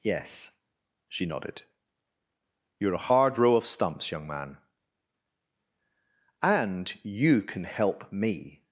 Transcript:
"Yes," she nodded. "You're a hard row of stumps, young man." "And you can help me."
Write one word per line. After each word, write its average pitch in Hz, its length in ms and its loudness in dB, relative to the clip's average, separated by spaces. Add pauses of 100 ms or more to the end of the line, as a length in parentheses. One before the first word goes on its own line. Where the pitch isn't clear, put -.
"Yes," - 500 -4 (560)
she - 180 -4
nodded. - 380 -8 (1160)
"You're 98 140 2
a - 160 -4
hard 127 300 4
row 120 180 6
of 110 100 2
stumps, - 460 -2
young 76 160 -8
man." 71 300 -10 (1800)
"And 110 520 0 (100)
you 113 380 4
can 92 220 -8
help - 480 -2
me." 98 600 -4